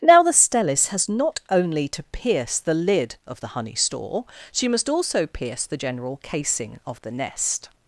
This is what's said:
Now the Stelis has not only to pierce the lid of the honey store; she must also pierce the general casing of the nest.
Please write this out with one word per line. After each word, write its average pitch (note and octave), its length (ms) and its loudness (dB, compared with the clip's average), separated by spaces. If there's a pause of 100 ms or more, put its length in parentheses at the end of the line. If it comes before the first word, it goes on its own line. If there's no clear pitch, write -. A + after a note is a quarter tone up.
Now E4+ 200 10
the E4+ 80 4
Stelis F#3+ 560 2
has G3 200 -2
not B3+ 420 -2
only E3 400 2
to - 140 -8
pierce - 560 -2
the E3 140 0
lid E3 420 0 (120)
of B2+ 120 -12
the A#2 80 -10
honey A2+ 280 -8
store; B2 500 -4 (260)
she - 160 0
must A#3+ 220 0
also C#4+ 380 0
pierce A#2+ 380 -8
the D3+ 120 -8
general B2+ 480 -6
casing A#2+ 640 -6
of B2 140 -10
the A2 100 -10
nest. - 580 -6 (180)